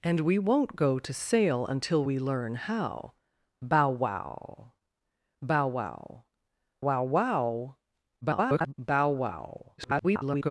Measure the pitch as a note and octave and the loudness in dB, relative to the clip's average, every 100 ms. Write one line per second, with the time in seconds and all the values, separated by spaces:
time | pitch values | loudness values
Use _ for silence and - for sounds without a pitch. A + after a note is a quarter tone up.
0 | E3+ F3 D#3 G3 G3 C4+ C#4 - C#3+ C3 | 0 2 2 2 4 2 2 2 2 2
1 | - C3 - A#3 G3 B2 B2 C3+ - D#3+ | -4 -8 2 4 4 2 0 -2 2 2
2 | C#3 C3+ C3 C3 A#2 A#2+ - A3+ C3+ A1+ | 2 0 0 -2 -2 -6 -4 -2 -2 -6
3 | - _ _ _ _ _ B2+ D#3 C#3+ B2 | -12 _ _ _ _ _ 2 4 6 2
4 | A#2+ G2 - - - - A2+ _ _ _ | -2 -2 -8 -10 -14 -16 -20 _ _ _
5 | _ _ _ _ B2+ D3+ C3+ B2 F#2+ G1+ | _ _ _ _ 0 0 2 -2 -6 -10
6 | G1+ - _ _ _ _ _ _ C#3 C3 | -16 -20 _ _ _ _ _ _ -2 0
7 | C3 D#3 B3 F#3 A#2+ A#2 B2+ - _ _ | 2 0 2 0 0 -2 -8 -14 _ _
8 | _ _ A#2+ - A#3+ - C#3+ C#3 B2 C#3+ | _ _ -2 0 2 2 0 -6 0 2
9 | D3 C3+ A#2+ E2 - - - - - - | 2 2 -2 -4 -10 -14 -18 -16 -2 0
10 | F3+ G#3 C#3 C#3+ C#3 | 2 0 0 0 0